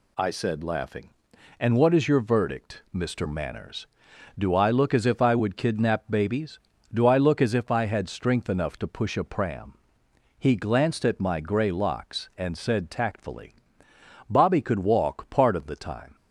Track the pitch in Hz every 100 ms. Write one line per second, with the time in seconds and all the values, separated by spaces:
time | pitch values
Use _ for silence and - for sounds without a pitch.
0 | _ - 92 - 101 78 82 80 65 71
1 | 65 _ _ _ - _ 123 117 165 170
2 | 143 143 107 113 80 65 _ - _ 90
3 | 85 - 82 76 69 57 50 - - _
4 | _ - - - 95 87 104 123 139 127
5 | 113 120 120 120 107 - 120 107 113 110
6 | - 107 101 127 156 - _ _ _ 104
7 | 120 131 143 147 127 120 - 117 107 107
8 | 92 - 123 123 - 92 78 - - -
9 | 110 - - - 92 65 55 - _ _
10 | _ _ _ _ 135 113 104 123 160 -
11 | 123 - 95 82 78 104 107 90 101 62
12 | - - - - 90 85 - 110 85 -
13 | 113 - 76 60 - _ _ _ _ _
14 | - - - 113 175 175 - 107 92 113
15 | 76 - - - 127 87 73 - - 60
16 | - _ _